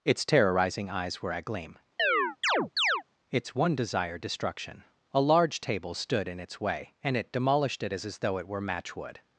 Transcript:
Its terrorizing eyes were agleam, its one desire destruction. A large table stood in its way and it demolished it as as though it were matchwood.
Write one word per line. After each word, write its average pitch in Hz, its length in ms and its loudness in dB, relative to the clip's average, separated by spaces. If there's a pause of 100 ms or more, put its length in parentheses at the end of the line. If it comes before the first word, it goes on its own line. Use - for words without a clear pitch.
Its - 220 2
terrorizing 95 640 4
eyes 92 320 -4
were 92 100 -4
agleam, 90 460 -6 (1500)
its - 240 -2
one 156 200 2
desire 92 440 -2
destruction. - 680 -8 (300)
A 139 80 4
large 156 360 4
table 87 360 -4
stood 95 340 -2
in 90 100 -8
its - 220 -12
way 87 320 -4 (100)
and 131 140 -2
it 107 160 -4
demolished 131 500 2
it 98 120 -4
as 92 100 -6
as 101 140 -8
though 98 180 0
it 90 120 -6
were 101 120 -4
matchwood. 90 580 -6 (200)